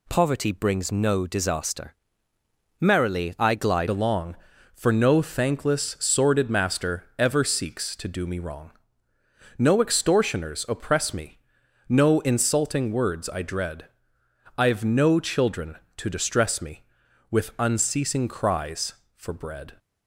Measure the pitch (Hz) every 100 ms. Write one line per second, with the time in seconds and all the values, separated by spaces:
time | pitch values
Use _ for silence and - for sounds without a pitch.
0 | _ - 165 131 110 98 104 95 92 104
1 | 107 98 90 101 92 80 - - - _
2 | _ _ _ _ _ _ _ _ 180 190
3 | 117 90 85 - 113 113 110 87 85 101
4 | 113 101 85 90 _ _ _ _ 123 113
5 | 123 156 151 - 127 143 143 143 - -
6 | - - 139 143 120 110 92 - 90 87
7 | - - 123 143 135 - 82 - - -
8 | 95 90 87 87 85 73 80 _ _ _
9 | _ _ _ _ - - 127 208 233 -
10 | - 196 214 95 80 76 - 113 - 151
11 | - 90 76 _ _ _ _ _ - 127
12 | 147 156 135 120 - 151 151 147 120 113
13 | 113 82 - 92 87 95 87 80 - _
14 | _ _ _ _ - - 123 107 110 120
15 | 151 165 - - 123 92 80 - _ -
16 | - 80 - 120 110 - 78 76 _ _
17 | _ _ _ 113 - - 117 113 - 143
18 | 139 139 120 - 107 85 76 82 - -
19 | _ _ - 85 80 73 - - _ _